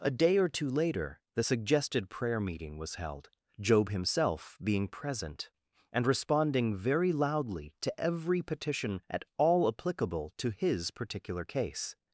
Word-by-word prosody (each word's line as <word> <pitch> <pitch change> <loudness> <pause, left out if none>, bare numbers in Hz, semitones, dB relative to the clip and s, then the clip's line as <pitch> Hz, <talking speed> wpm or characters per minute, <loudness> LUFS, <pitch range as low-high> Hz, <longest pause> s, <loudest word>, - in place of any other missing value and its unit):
A - - +4
day 165 +9 +5
or 185 -2 +4
two 145 0 -2
later 155 +5 -1
the 115 - +2
suggested 125 -2 +2
prayer 120 -2 -1
meeting 80 -6 -6
was 80 +1 -6
held, 75 -4 -8 0.3
Job 105 -1 +5
himself 90 -3 0
being 100 -1 +1
present, 110 - -6 0.4
and 125 +2 +1
responding 135 -4 +3
very 140 - +2
loudly 140 - -1
to - - 0
every 170 +2 +1
petition 145 - -3
at - - -4
all 170 +4 +6
applicable 85 - -2
to 120 - -1
his 90 -3 0
particular - - -6
case. - - -4
125 Hz, 145 wpm, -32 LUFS, 95-150 Hz, 0.4 s, all